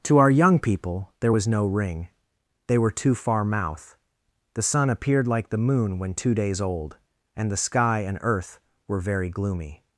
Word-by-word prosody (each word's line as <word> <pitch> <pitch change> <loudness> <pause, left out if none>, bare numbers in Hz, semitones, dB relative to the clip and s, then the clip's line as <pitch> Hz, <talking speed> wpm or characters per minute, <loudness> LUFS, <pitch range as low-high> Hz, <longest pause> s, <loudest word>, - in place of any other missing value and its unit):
To 150 - +5
our 140 -1 +8
young 170 +5 +7
people 95 -4 -4
there 115 -2 +2
was 110 -1 +3
no 105 -2 +1
ring. 95 -4 -3 0.6
They 120 -1 +4
were 115 -1 +2
too 125 +4 +1
far 110 -2 -1
mouth. 100 -7 -4 0.6
The 110 - -5
sun 140 +3 +3
appeared 135 +1 +1
like 115 -3 -1
the 110 - -3
moon 115 -5 0
when 95 -1 -6
two 120 +2 0
days 100 -3 -2
old, 85 -7 -5 0.4
and 110 0 -3
the 100 - -4
sky 115 +2 +2
and 95 -1 -5
earth 110 -6 -3 0.3
were 100 -2 -3
very 95 -1 -2
gloomy. 90 -5 -6
105 Hz, 185 wpm, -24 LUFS, 95-120 Hz, 0.6 s, our